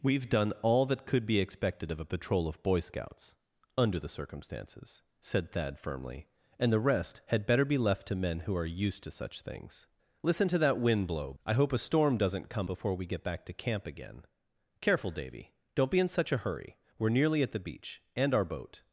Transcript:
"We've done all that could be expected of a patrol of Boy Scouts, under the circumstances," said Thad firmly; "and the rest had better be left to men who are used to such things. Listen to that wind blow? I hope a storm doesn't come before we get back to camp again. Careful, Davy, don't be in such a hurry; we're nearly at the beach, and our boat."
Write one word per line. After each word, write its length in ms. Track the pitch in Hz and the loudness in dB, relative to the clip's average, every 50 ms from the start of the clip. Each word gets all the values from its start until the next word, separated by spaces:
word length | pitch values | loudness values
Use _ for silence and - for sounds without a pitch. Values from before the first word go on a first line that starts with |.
| - | 4
"We've 260 | 135 135 139 127 120 | 2 2 2 2 2
done 240 | 123 107 104 104 - - - | 4 4 4 4 2 2 2
all 240 | 113 117 127 135 | 4 4 4 4
that 180 | 135 135 - - | 2 0 -2 0
could 220 | - - 127 110 | 0 0 0 2
be 120 | 110 110 101 | 4 4 4
expected 520 | 92 - - - - 95 - - - 78 | 4 2 -2 -2 -2 -2 -2 -2 -4 -4
of 80 | 80 76 | -4 -6
a 60 | 80 | -4
patrol 420 | - - 87 - - 104 92 82 | -4 -4 -6 0 0 2 2 2
of 160 | 80 78 - - | 0 -2 -2 2
Boy 160 | 95 92 87 | 2 2 2
Scouts, 560 | 85 - - - 50 50 - - - - - _ _ _ _ _ _ _ _ | 2 -2 -8 -8 -8 -8 -12 -18 -20 -20 -20 _ _ _ _ _ _ _ _
under 220 | - 123 107 92 82 | 2 2 2 2 -2
the 100 | - - | -4 -6
circumstances," 960 | - - 73 - - 73 - - - 57 50 - - - - - - - _ _ _ _ | -6 -8 -8 -8 -10 -14 -10 -8 -8 -8 -8 -10 -14 -18 -18 -18 -20 -20 _ _ _ _
said 320 | - - - 95 82 - | -8 -2 -2 -2 -2 0
Thad 260 | - 87 78 69 69 | -4 -4 -4 -4 -6
firmly; 500 | - - 82 69 65 65 64 62 71 - _ _ _ _ _ _ | -8 -8 -8 -6 -6 -6 -8 -10 -10 -14 _ _ _ _ _ _
"and 160 | - 123 120 113 | -2 0 2 2
the 60 | 110 | 2
rest 420 | 110 139 131 131 143 - - - _ | 2 2 2 2 0 -4 -10 -16 _
had 180 | - 120 107 101 | -2 -2 -2 2
better 200 | - 120 127 139 | 2 2 2 2
be 120 | 139 147 | 2 2
left 300 | 135 117 104 95 - - | 2 4 2 2 0 0
to 80 | - 101 | -4 -2
men 260 | 92 92 87 82 82 | 0 0 0 -2 -2
who 140 | 80 107 98 | -2 -2 -2
are 100 | 87 82 | -2 -2
used 380 | 82 85 90 101 101 - - - | -2 -2 0 0 -2 -2 -4 -10
to 80 | 82 | -12
such 300 | - - - - - - | -8 -8 -8 -8 -8 -10
things. 460 | - - - - - - - - - _ _ _ _ _ _ _ - | -10 -10 -10 -10 -12 -14 -16 -18 -20 _ _ _ _ _ _ _ 0
Listen 240 | 165 170 - 202 | 0 2 2 2
to 100 | 175 175 | 2 4
that 220 | 170 156 139 117 95 | 4 4 2 2 4
wind 280 | 120 117 113 104 95 | 4 4 4 4 2
blow? 280 | 85 85 76 71 67 67 - _ | 0 -2 -4 -4 -6 -10 -8 _
I 100 | - 110 | 0 2
hope 180 | 123 143 139 | 2 2 2
a 60 | 135 117 | 2 -4
storm 380 | - - - 160 151 147 131 | -2 2 2 4 4 4 4
doesn't 320 | 101 104 92 92 92 - - | 4 2 2 0 -2 -6 -4
come 200 | - 110 95 | -4 -4 -2
before 280 | 87 92 - - 107 95 | -2 -4 -4 -2 -2 -2
we 120 | 90 92 | -2 -2
get 180 | 85 92 82 _ | -4 -6 -4 _
back 220 | 92 87 80 _ | -4 -6 -6 _
to 80 | - 90 | -12 -14
camp 320 | - - 123 110 98 - | -6 -4 -4 -4 -4 -6
again. 400 | 78 73 - 64 50 53 62 - _ _ _ _ _ _ _ _ _ _ _ | -8 -12 -10 -14 -14 -14 -18 -18 _ _ _ _ _ _ _ _ _ _ _
Careful, 300 | - 208 196 - - 95 | 2 2 2 2 0 -6
Davy, 420 | 78 78 69 65 60 53 - _ _ _ _ _ _ | -6 -6 -10 -10 -12 -14 -18 _ _ _ _ _ _
don't 180 | - 135 - | 0 0 2
be 80 | 190 185 | 4 2
in 100 | 185 175 | 2 2
such 200 | - - 156 - | 0 -2 0 0
a 140 | 151 123 - | -2 -2 -2
hurry; 320 | 107 82 58 50 - - _ _ _ _ _ | -4 -4 -4 -8 -14 -18 _ _ _ _ _
we're 100 | 110 110 | 0 2
nearly 340 | 113 127 147 156 156 151 | 4 4 4 4 2 2
at 100 | 135 - | 0 0
the 140 | - 101 90 | -2 -6 -6
beach, 360 | 90 64 - - - - - _ _ _ | -6 -10 -10 -14 -16 -16 -16 _ _ _
and 200 | 123 135 143 127 | -2 0 2 2
our 100 | 110 95 | 2 2
boat." 380 | 80 78 67 58 - - - _ _ | 0 -4 -8 -8 -12 -18 -20 _ _